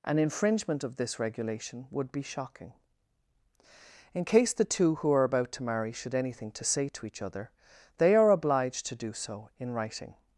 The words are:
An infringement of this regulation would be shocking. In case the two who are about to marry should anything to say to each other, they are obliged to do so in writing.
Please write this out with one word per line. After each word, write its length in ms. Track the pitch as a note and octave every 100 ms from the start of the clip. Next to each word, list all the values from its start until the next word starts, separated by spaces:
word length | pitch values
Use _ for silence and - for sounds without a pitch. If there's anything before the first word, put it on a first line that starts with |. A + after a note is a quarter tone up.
An 140 | - D3+
infringement 640 | D#3 - G#3 A3 - D3
of 120 | C3
this 240 | B2+ B2 -
regulation 680 | A2+ A2+ A2+ A2 - A#2+ C3
would 200 | C#3+ C3+
be 120 | C#3+
shocking. 500 | C#3 - B2+ - E2+ - _ _ _ _ _ _ _ _ _ - - - -
In 120 | F3+
case 280 | F3 A3 A#3+
the 120 | -
two 300 | G#3 - E3+
who 160 | D#3 D3+
are 120 | C#3
about 280 | C3 C3 B2
to 100 | -
marry 280 | A#2+ A2+ A2
should 240 | A#2 B2+
anything 360 | B2+ C3 A#2+ G#2+
to 100 | -
say 260 | - D3 C#3
to 160 | -
each 160 | A2 -
other, 300 | G2 G2 G#2 _ _ - - -
they 180 | E3+
are 160 | G#3+ A3
obliged 560 | F#3+ D#3 C3+ B2+ - -
to 80 |
do 180 | B2 A2+
so 360 | - - G#2 A2 _
in 140 | B2
writing. 420 | A#2+ A2 - - - _